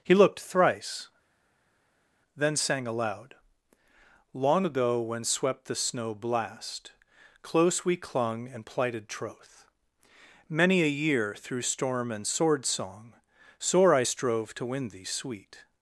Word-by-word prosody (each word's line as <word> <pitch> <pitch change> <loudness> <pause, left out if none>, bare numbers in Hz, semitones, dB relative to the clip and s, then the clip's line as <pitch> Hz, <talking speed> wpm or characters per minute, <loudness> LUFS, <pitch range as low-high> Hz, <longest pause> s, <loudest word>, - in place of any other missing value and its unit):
He 180 - +7
looked 195 -2 +7
thrice, 470 - +1 1.2
then 150 +1 0
sang 135 -3 +1
aloud: 115 -3 -5 1.0
"Long 145 +8 +2
ago, 125 -8 0
when 115 0 -6
swept 130 +3 0
the - - -6
snow 115 -3 -2
blast, 115 +1 -5 0.5
Close 170 +3 +2
we 180 0 +2
clung 120 -6 -4
and 115 -4 -14
plighted 120 -5 -3
troth. - - -11 0.9
Many 175 +3 +5
a 150 - +4
year, 140 -8 0
through 125 +2 -7
storm 125 -2 -1
and 105 -1 -5
sword 150 -7 +2
song, 105 +4 -3 0.4
Sore 180 0 +6
I 130 - +4
strove 115 -2 -1
to 130 - -6
win 130 0 -5
thee, 95 -2 -18
sweet! 115 -5 -7
125 Hz, 130 wpm, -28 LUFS, 115-155 Hz, 1.2 s, He